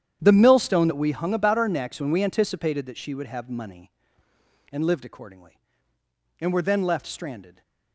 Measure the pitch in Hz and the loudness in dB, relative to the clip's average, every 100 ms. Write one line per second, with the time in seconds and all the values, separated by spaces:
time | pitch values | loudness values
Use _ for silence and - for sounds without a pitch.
0 | _ _ 165 202 240 262 - 180 165 143 | _ _ 4 8 8 8 4 2 2 2
1 | 151 135 170 220 208 220 226 156 123 - | -2 -2 -4 0 0 0 -2 -2 -6 -6
2 | 143 175 202 - 208 180 165 143 127 120 | -2 0 0 0 -2 -2 -4 -4 -8 -12
3 | - 135 131 123 123 120 107 87 87 _ | -8 -8 -8 -10 -8 -8 -8 -14 -20 _
4 | _ _ _ _ _ _ _ 143 160 160 | _ _ _ _ _ _ _ -4 -2 -2
5 | 123 - 110 95 87 _ _ _ _ _ | -6 -18 -18 -20 -20 _ _ _ _ _
6 | _ _ _ _ 175 180 170 202 180 160 | _ _ _ _ -2 0 0 0 0 -2
7 | - - 160 117 90 90 _ _ _ | -6 -12 -10 -10 -16 _ _ _ _